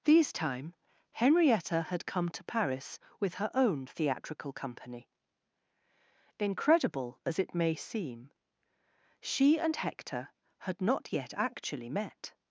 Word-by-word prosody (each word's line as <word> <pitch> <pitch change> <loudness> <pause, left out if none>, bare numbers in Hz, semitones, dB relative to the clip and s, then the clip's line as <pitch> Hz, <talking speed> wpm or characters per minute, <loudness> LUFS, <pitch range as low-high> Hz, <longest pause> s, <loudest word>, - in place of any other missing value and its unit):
These 310 0 +7
time 150 +1 -3 0.4
Henrietta 235 - +5
had 175 -2 -4
come 175 -2 0
to 175 - -9
Paris 140 - -2 0.2
with 195 -4 -1
her 210 +2 -2
own 210 - +3
theatrical 145 +1 -3
company. 125 -2 -10 1.3
Incredible 200 - +2
as 165 - -2
it 190 - 0
may 165 -2 +2
seem, 140 - -7 0.9
she 285 +4 +5
and 320 -1 +1
Hector - - -5 0.3
had 185 0 -6
not 235 +8 +1
yet - - -3
actually 145 - -3
met. 205 +10 -5
175 Hz, 120 wpm, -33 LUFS, 140-230 Hz, 1.3 s, These